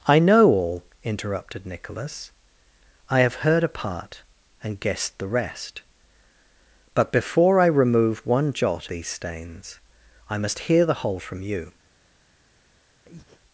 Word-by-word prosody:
'I 145 +1 +8
know 210 +6 +8
all,' 90 - +1 0.2
interrupted 105 -3 -7
Nicholas; - - -11 0.8
'I 130 - +3
have 125 -1 +4
heard 160 +2 +2
a 165 - +1
part, 90 -10 -10 0.4
and 105 -2 -7
guessed - - -4
the 95 - -6
rest. 120 +2 -5 1.1
But - - +2
before 185 +3 +4
I 180 - +6
remove 120 -7 +2
one 135 +5 +1
jot 85 -8 -3
these 85 -1 -9
stains, 85 -1 -10 0.5
I 105 - -4
must 105 0 -4
hear 170 +1 +5
the 155 - -1
whole 100 -5 -4
from 90 +1 -11
you. 95 -4 -7
110 Hz, 130 wpm, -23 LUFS, 95-150 Hz, 1.1 s, I